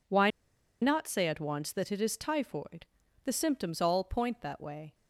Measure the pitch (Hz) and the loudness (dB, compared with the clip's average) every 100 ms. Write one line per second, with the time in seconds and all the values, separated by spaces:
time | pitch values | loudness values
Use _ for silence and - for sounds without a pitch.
0 | _ 190 202 - _ _ _ _ 247 311 | _ 4 4 2 _ _ _ _ 2 2
1 | - - 170 151 147 147 147 - 180 196 | 0 0 0 0 -2 -2 -4 -4 -2 -2
2 | 220 - - 311 247 151 - 165 - _ | -2 -2 -2 -2 -2 -6 -8 -16 -18 _
3 | _ _ - 240 320 269 180 160 170 185 | _ _ -4 0 0 0 -2 2 2 2
4 | 190 240 240 233 147 139 151 147 156 _ | 0 -2 -2 -4 -8 -8 -10 -10 -14 _